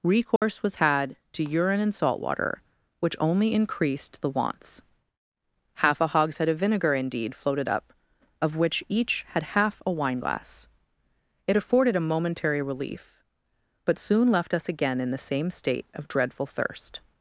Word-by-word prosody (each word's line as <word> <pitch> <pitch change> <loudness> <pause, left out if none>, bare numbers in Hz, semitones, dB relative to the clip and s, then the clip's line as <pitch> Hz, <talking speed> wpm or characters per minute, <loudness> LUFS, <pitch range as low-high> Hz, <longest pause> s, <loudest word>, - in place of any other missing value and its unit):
Recourse 220 +3 +2
was 205 -2 -1
had 140 -4 +3 0.2
to 160 -2 -2
urine 175 +6 +2
and 210 0 +1
salt - - 0
water, - - -3 0.4
which 170 -1 +1
only 190 +8 +3
increased 165 -10 -1
the 145 - -1
wants; 135 - -4 0.9
half 145 +1 +4
a 165 - +5
hogshead 160 0 +2
of 160 - +2
vinegar 195 -6 +2
indeed 130 -3 -3
floated 140 -1 -1
up, - - -2 0.5
of 160 0 0
which 165 -1 +1
each 225 +4 +1
had 160 -2 -2
half 205 0 +3
a 185 - +1
wine 135 -7 -1
glass; 125 - -6 0.8
it 195 +2 +4
afforded 245 +2 +4
a 165 -3 -1
momentary 160 -2 0
relief, 140 0 -7 0.6
but - - +1
soon 230 +4 +4
left 175 -4 +1
us 170 0 -1
again 145 -6 0
in 125 - -2
the 135 +2 -5
same 145 +5 -1
state 130 -8 -3
of 150 - -11
dreadful 135 0 0
thirst. 140 - -6
160 Hz, 160 wpm, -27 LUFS, 140-200 Hz, 0.9 s, a